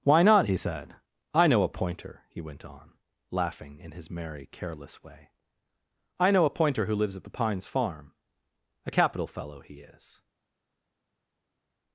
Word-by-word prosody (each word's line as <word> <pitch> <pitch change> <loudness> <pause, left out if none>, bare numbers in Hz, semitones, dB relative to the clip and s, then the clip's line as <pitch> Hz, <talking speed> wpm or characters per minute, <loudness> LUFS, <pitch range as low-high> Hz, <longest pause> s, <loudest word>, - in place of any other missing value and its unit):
"Why 155 +4 +7
not?" 210 -2 +7
he 95 - +1
said. - - -5 0.4
"I 170 +3 +6
know 115 -9 +5
a 90 - 0
pointer," 90 0 -7
he - - -12
went 75 -3 -11
on, - - -18 0.4
laughing 70 +1 -4
in 80 - -15
his 80 +1 -13
merry, 80 -5 -9
careless 75 -1 -11
way - - -21 0.9
"I 180 +2 +5
know 185 -4 +6
a 150 - +3
pointer 140 - +1
who 110 - -1
lives 105 -2 -1
at 95 - -12
the - - -15
Pines 110 -6 -3
Farm. 85 - -4 0.7
A - - -6
capital - - +2
fellow 75 -1 -11
he 70 - -18
is." 75 - -22
95 Hz, 160 wpm, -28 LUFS, -, 0.9 s, Why